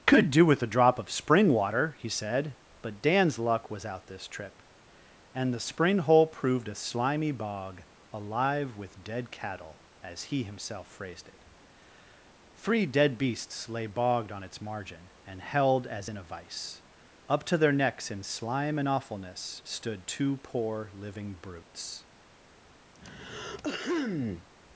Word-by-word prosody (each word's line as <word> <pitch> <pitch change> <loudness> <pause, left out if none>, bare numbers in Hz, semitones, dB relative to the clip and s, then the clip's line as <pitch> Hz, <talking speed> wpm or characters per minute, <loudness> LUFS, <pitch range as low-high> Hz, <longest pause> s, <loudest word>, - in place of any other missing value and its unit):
"Could 215 - +8
do 160 +5 +9
with 145 -5 +5
a 120 - 0
drop 125 +2 +6
of 100 -6 -8
spring 170 +2 +6
water," 115 +8 +1
he 115 - -7
said, 120 +6 -2 0.2
but 105 -3 -10
Dan's 165 - +5
luck 115 0 0
was 105 0 -9
out 95 -3 -9
this 95 0 -12
trip, - - -12 0.7
and 130 -1 -1
the 120 - -5
Spring 175 - +2
Hole 160 -2 +8
proved 130 -6 -1
a 105 - -8
slimy 140 +9 -1
bog 100 -6 -8 0.3
"alive 125 +5 -2
with 100 -2 -14
dead 115 +3 -7
cattle," - - -10 0.2
as - - -9
he 140 -3 -3
himself 100 -2 -10
phrased - - -13
it. - - -25 1.1
Three 220 -1 +1
dead 145 -6 +4
beasts 120 0 -4
lay 115 0 -5
bogged 120 0 0
on 100 -2 -10
its 95 - -13
margin, 95 -4 -11
and 95 -1 -15
held 130 +5 +2
as 105 -3 -8
in 110 -2 -8
a 100 - -12
vice, 85 - -10 0.5
up 145 +1 +1
to 175 - +2
their 155 -3 +5
necks 140 -2 +1
in 100 -3 -9
slime 140 +8 -2
and 140 -1 0
awfulness 100 -8 -5
stood 105 -5 -7
two 140 -1 -1
poor 110 -4 -5
living 100 0 -11
brutes. 85 -2 -11
115 Hz, 150 wpm, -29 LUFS, 105-140 Hz, 1.1 s, do